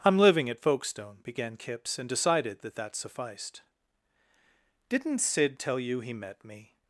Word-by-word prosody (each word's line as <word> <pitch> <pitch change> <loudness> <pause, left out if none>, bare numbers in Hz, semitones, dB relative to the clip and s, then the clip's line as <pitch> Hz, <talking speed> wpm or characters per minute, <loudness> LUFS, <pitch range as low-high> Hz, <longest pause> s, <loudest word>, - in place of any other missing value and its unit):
"I'm 195 -1 +7
living 185 -10 +8
at 120 -1 -6
Folkestone," 115 -8 -1
began 115 -2 -7
Kipps 120 +1 -5
and 130 -2 -8
decided 160 +5 +2
that - - -11
that - - -8
sufficed. - - -8 1.3
"Didn't 265 +1 0
Sid 145 -8 +3
tell 130 -3 -2
you 125 0 -3
he 120 +1 -8
met 100 -2 -12
me?" 105 0 -19
125 Hz, 155 wpm, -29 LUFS, 115-160 Hz, 1.3 s, living